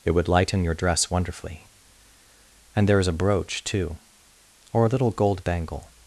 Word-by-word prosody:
It 85 - +1
would 85 +1 +1
lighten 90 +2 +2
your 85 -1 -1
dress 85 +2 +1
wonderfully; 90 -1 -6 1.1
and 105 -2 +3
there 100 -1 +5
is 95 - +1
a 90 - 0
brooch 95 +1 -1
too, - - -3 0.8
or 115 0 +4
a 115 - +5
little 125 -1 +1
gold 100 -1 0
bangle." 85 -2 -5
90 Hz, 170 wpm, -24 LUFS, 85-100 Hz, 1.1 s, there